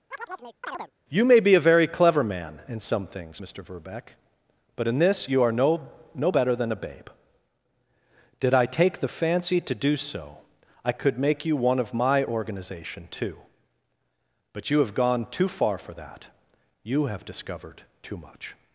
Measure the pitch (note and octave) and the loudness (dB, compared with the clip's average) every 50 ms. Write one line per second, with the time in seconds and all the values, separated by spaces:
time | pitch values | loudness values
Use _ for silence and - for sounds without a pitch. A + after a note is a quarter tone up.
0 | _ _ B4+ - A#4+ F4+ F4+ - B3 D4 - _ - A#4+ C4+ A#4 G3 - _ _ | _ _ -14 -14 -12 -12 -12 -14 -14 -20 -18 _ -12 -12 -10 -10 -12 -14 _ _
1 | _ _ C3+ F#3+ A#3+ B3+ B3 A#3 F#3 G3+ F#3+ F3 C#3 E3 E3 E3+ E3 D#3+ - - | _ _ 2 2 6 8 8 8 8 8 6 8 8 6 6 6 4 2 4 4
2 | F3 E3+ D#3+ D3+ B2 G#2+ F#2+ F2+ E2+ D#2 D2+ - - - A#2+ A2 - - A#2 G#2 | 4 6 6 4 0 0 -2 -6 -8 -10 -14 -16 -12 -10 -10 -8 -4 -2 -2 -2
3 | G2 F2 - F#2+ E2+ D#2+ D#2 - G2 - - - F2 - F#2+ F2 D#2+ F#2 F#2+ A#2 | -2 -6 -10 -12 -12 -12 -14 -14 -16 -14 -14 -16 -14 -14 -14 -14 -12 -12 -14 -14
4 | _ - - _ _ _ _ _ _ _ _ _ _ _ _ - A2+ A#2 A#2+ C#3 | _ -18 -20 _ _ _ _ _ _ _ _ _ _ _ _ -2 0 0 4 4
5 | E3 F#3+ G3+ - - C3+ C3+ C3 B2 A#2 A2+ A#2 C3 D3+ E3 D#3+ C#3 - - - | 4 4 2 0 -2 0 2 4 4 4 4 2 2 2 2 0 -4 -14 -20 -20
6 | - - _ - C3+ - F#3 C#3+ B2 B2+ B2 A#2 A#2+ A2+ A2+ F#2+ - D#2 C#2 C2 | -20 -16 _ -2 -2 2 2 2 2 2 0 0 0 -4 -4 -6 -6 -12 -12 -16
7 | - - - _ _ _ _ _ _ _ _ _ _ _ _ _ _ _ _ _ | -20 -20 -20 _ _ _ _ _ _ _ _ _ _ _ _ _ _ _ _ _
8 | _ _ _ _ _ _ _ _ - B2+ B2 C3 B2 A#2+ - - F3 F#3 - - | _ _ _ _ _ _ _ _ 0 4 4 4 2 2 2 2 2 2 2 -2
9 | - B2+ - - E3 D#3+ E3+ F3+ F3 - F3+ F3 F3 - B2 G#2 C#3 C#3+ D3+ C#3 | -6 -6 -4 -2 -2 0 0 0 0 0 -2 -2 0 -2 -6 -2 0 0 0 0
10 | - - - F#2 D2+ D2 D2+ - - _ _ _ _ _ _ _ - B2 B2 - | -4 -10 -10 -10 -12 -12 -18 -20 -20 _ _ _ _ _ _ _ -4 -4 -4 0
11 | - C#3+ A#2 A#2+ C#3 D3 D3+ - - E3 D#3 C3+ A#2+ B2 C3 B2+ A#2+ - - A#2 | -2 -2 0 0 -2 -2 -2 -2 -2 -2 -2 0 2 0 2 0 -2 -4 -2 -2
12 | B2 C3 C#3 C#3 C3+ - A#2 A2+ G#2+ G#2+ G2+ F#2+ F2+ - F#2 E2+ E2 - - F#2+ | 0 2 2 0 0 -2 -4 -4 -4 -6 -8 -8 -8 -10 -12 -12 -12 -14 -14 -14
13 | E2+ - - - A#2+ G2 D#2+ - - _ _ _ _ _ _ _ _ _ _ _ | -14 -16 -8 -6 -6 -6 -6 -12 -20 _ _ _ _ _ _ _ _ _ _ _
14 | _ _ _ _ _ _ _ _ _ _ _ G#2 - - D3 D3+ C3+ G#2+ G2+ - | _ _ _ _ _ _ _ _ _ _ _ -12 -4 0 2 2 2 0 0 0
15 | B2 B2 B2 A#2+ A2+ - - - F#3 F#3 - - B2+ G#2+ G2 F2+ - - E2+ E2 | 0 0 0 -2 -4 -8 -2 -2 -2 -2 0 0 0 0 0 -4 -8 -14 -14 -14
16 | D#2 D2 - - - - _ _ _ _ _ _ _ _ _ _ _ G#2+ B2+ D3 | -14 -16 -16 -20 -20 -20 _ _ _ _ _ _ _ _ _ _ _ -4 -2 -2
17 | D3 B2 G#2 F#2 - G#2+ F#2+ - - - F2+ D#2+ - E2 E2 - - _ _ _ | -2 -2 -4 -8 -10 -12 -14 -12 -10 -10 -10 -10 -12 -16 -18 -20 -20 _ _ _
18 | - - G#2+ F2+ D#2 C#2+ - _ - - - _ _ _ | -12 -12 -12 -12 -12 -16 -20 _ -18 -18 -18 _ _ _